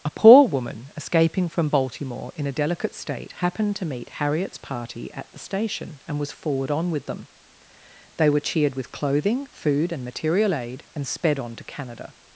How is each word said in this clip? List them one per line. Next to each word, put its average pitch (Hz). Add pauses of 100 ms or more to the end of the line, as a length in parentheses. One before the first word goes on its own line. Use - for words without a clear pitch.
A -
poor 254
woman 127
escaping 170
from 156
Baltimore 131
in 143
a 139
delicate 151
state, -
happened 202
to -
meet 131
Harriet's 151
party 120
at -
the -
station, 196
and 147
was 147
forward 135
on 165
with 156
them. - (920)
They 156
were 147
cheered 143
with 131
clothing, 156
food, 151
and 139
material 170
aid, 123 (100)
and 143
sped 147
on 117
to -
Canada. - (220)